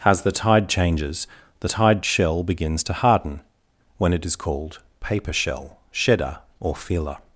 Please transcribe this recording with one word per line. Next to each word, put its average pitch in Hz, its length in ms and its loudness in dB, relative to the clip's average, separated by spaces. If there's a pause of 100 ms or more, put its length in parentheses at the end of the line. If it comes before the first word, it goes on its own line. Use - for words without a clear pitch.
As 98 200 4
the 98 80 2
tide 110 360 2
changes, 80 600 -2 (320)
the 90 100 -4
tide 110 380 4
shell 85 380 0
begins 82 420 -2
to 92 100 -6
harden, 87 480 0 (560)
when 90 140 2
it 82 140 -2
is 82 100 -4
called 76 440 -6 (200)
"paper 101 320 -4
shell," - 460 -6 (140)
shedder, 76 480 0 (200)
or 80 140 -4
feeler. 76 440 -4 (180)